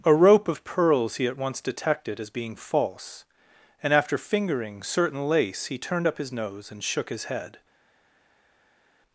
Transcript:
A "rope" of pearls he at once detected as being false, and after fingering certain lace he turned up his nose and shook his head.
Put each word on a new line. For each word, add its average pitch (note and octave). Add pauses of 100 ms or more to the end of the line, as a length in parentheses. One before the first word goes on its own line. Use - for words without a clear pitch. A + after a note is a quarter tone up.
A D#3
"rope" G3+
of D#3+
pearls C#3
he B2+
at A#2+
once C3
detected B2
as G#2+
being A#2
false, - (600)
and D3
after D3
fingering B2+
certain C#3+
lace D3
he C3
turned E3+
up D3+
his C3
nose G#2
and G#2
shook -
his A2+
head. A2+ (1600)